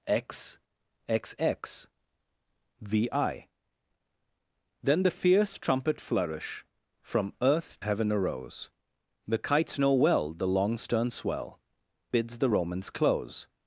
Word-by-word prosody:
X - - -1 0.5
X - - -1
X - - -1 0.9
V 105 +2 +1
I. - - -1 1.4
Then 150 +7 +3
the 185 - +5
fierce 185 +4 +3
trumpet 130 +4 0
flourish 80 -4 -3 0.4
From 100 -4 -2
earth 145 +6 +2
heaven 105 0 0
arose, 95 -10 -3 0.6
The 115 +1 +1
kites 145 0 +1
know 140 0 +5
well 80 -11 +3
the 95 - -2
long 95 +5 +2
stern 115 +1 0
swell - - -4 0.5
Bids 115 -1 0
the 135 - +3
Romans 90 -4 0
close. - - 0
115 Hz, 115 wpm, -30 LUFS, 100-140 Hz, 1.4 s, the